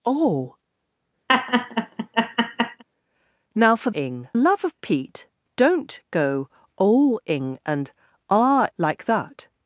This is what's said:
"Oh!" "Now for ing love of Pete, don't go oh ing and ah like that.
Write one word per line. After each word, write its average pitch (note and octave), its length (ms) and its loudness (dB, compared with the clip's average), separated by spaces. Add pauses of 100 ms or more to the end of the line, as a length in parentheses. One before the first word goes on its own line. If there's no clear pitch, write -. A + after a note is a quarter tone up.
"Oh!" A#3 540 0 (3000)
"Now A3+ 200 4
for A3+ 180 -4
ing B2+ 420 -6
love E4+ 300 2
of - 160 -6
Pete, - 460 -4 (280)
don't D#4 560 0
go C#3 380 -2 (280)
oh A#3+ 480 4
ing C3 400 -4
and C#3+ 280 -4 (360)
ah B3 480 2
like E3 260 -4
that. - 460 -4 (160)